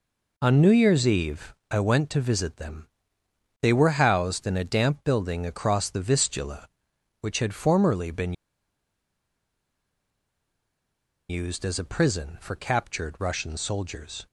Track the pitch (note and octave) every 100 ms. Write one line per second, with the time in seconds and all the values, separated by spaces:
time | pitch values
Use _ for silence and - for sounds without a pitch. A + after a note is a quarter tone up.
0 | _ _ _ _ B2+ C3 F3 A3+ A3+ D#3+
1 | B2 G2 D#2+ D2 - - _ G#2+ G2+ B2+
2 | D3+ D3 B2 G#2 E2+ - D#2 D#2 - _
3 | _ _ _ _ _ _ A#2 A#2+ D#3 D3
4 | C3 F#2+ F2+ F#2 G#2+ F#2 F2 A2 B2 D3
5 | - B2 F2+ E2+ F2 - A2 G2+ - G2+
6 | F#2 C3+ - - C#2 - - _ _ _
7 | _ _ G#2+ - A2 - D#3 F3+ G3 G2
8 | E2+ E2 F2+ F2+ _ _ _ _ _ _
9 | _ _ _ _ _ _ _ _ _ _
10 | _ _ _ _ _ _ _ _ _ _
11 | _ _ - F2 F2 F2 F#2+ F2+ F2+ -
12 | D#3+ F2 D2 - - - - A#2+ - -
13 | D#2+ D#2 F#2 E2+ E2+ D#2 - G2+ F2+ -
14 | D2+ - -